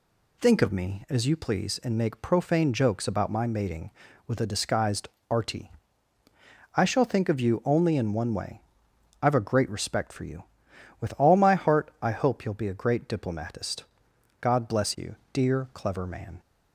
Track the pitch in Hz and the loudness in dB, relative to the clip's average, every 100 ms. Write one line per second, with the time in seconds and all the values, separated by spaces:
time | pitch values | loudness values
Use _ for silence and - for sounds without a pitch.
0 | _ _ _ _ 240 220 98 95 90 98 | _ _ _ _ 4 4 4 0 -4 -8
1 | - 131 123 156 - 98 101 - 127 113 | -4 -2 0 -2 -2 -4 -4 -6 -4 -2
2 | 113 - - 180 - 165 156 117 135 95 | -2 -4 0 0 2 0 2 2 0 0
3 | - 104 98 107 120 107 101 80 - _ | -4 -2 -2 -2 -2 -2 -4 -6 -10 _
4 | - - - 110 110 101 - 113 110 101 | -20 -20 -8 -4 -4 -4 0 0 2 -2
5 | - _ _ 117 110 101 - - _ _ | -8 _ _ -2 -2 -10 -14 -20 _ _
6 | _ _ _ _ - - - - 185 262 | _ _ _ _ -20 -20 -4 2 2 4
7 | 240 196 185 143 120 110 139 151 170 151 | 2 2 2 2 2 2 2 2 4 2
8 | 110 104 117 101 95 - _ _ _ _ | 0 0 0 -2 -6 -14 _ _ _ _
9 | _ _ 143 143 101 127 135 104 - 110 | _ _ 2 2 2 2 2 -4 -4 -4
10 | - - 87 85 - _ _ - - _ | -6 -12 -12 -12 -16 _ _ -20 -20 _
11 | 110 - 143 185 196 185 - 151 - _ | -10 2 4 6 6 4 2 2 0 _
12 | 117 107 143 117 117 104 107 95 120 117 | -4 0 0 -2 -8 -6 -6 -2 -2 -2
13 | - 107 90 82 76 - - - - _ | -4 -6 -6 -8 -10 -12 -10 -10 -14 _
14 | _ _ _ _ 120 123 113 110 101 - | _ _ _ _ 0 0 0 0 0 -6
15 | - - _ - 127 131 131 - 104 92 | -10 -14 _ -2 0 0 -4 -6 -4 -4
16 | 90 85 87 87 _ _ _ | -6 -10 -14 -16 _ _ _